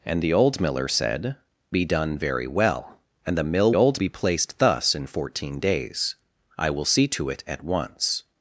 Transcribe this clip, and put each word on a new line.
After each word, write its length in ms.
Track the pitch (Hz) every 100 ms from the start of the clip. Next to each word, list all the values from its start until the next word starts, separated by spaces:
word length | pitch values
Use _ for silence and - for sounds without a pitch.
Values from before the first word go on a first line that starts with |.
And 160 | - 82
the 120 | 82
old 260 | 87 135 131
miller 280 | 82 65 67
said:' 480 | - 57 64 113 139 _ _ _
Be 140 | 92
done 340 | 85 80 80 76
very 300 | 73 64 62
well, 500 | 80 107 64 - - _ _ -
and 100 | 85
the 80 |
mill 300 | 78 87 107
old 260 | 95 131
be 140 | 135 95
placed 500 | - 98 85 - -
thus 360 | 131 64 -
in 120 | 73 67
fourteen 520 | - 71 - 73 69
days. 560 | 98 80 58 - - - _ _ _ -
I 120 | 78
will 140 | 73
see 220 | 73 - 139
to 200 | - 69
it 140 | 69 -
at 160 | 69
once.' 600 | 73 90 65 - - - - _